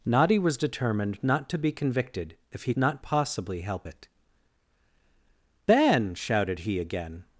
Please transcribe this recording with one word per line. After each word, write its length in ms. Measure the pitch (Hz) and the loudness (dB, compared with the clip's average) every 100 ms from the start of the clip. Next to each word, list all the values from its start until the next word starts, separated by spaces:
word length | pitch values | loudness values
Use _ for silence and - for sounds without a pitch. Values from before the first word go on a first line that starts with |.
Noddy 320 | 127 120 165 214 | 2 4 4 4
was 200 | 175 143 | 2 0
determined 600 | - - 123 104 101 98 | -4 -2 -2 0 -2 -2
not 280 | 131 143 139 | 0 0 -2
to 80 | 160 | -2
be 140 | 151 | -2
convicted 640 | 147 139 127 123 95 80 - _ | -2 -2 -2 -4 -8 -10 -14 _
if 120 | - | -8
he 100 | - | -4
not 280 | 123 131 139 | 0 0 -2
possibly 580 | - 151 143 - 127 90 | -2 -2 -2 -6 -6 -6
help 280 | 90 - 80 | -6 -8 -8
it. 220 | - - _ _ _ _ _ _ _ _ _ _ _ _ _ _ _ - | -18 -20 _ _ _ _ _ _ _ _ _ _ _ _ _ _ _ 4
"Ben!" 480 | 240 302 147 101 | 6 6 4 2
shouted 460 | 87 - 110 95 85 | -6 -2 0 0 -2
he 200 | 90 92 | -2 -2
again. 460 | 85 92 82 82 - | -2 -6 -8 -12 -16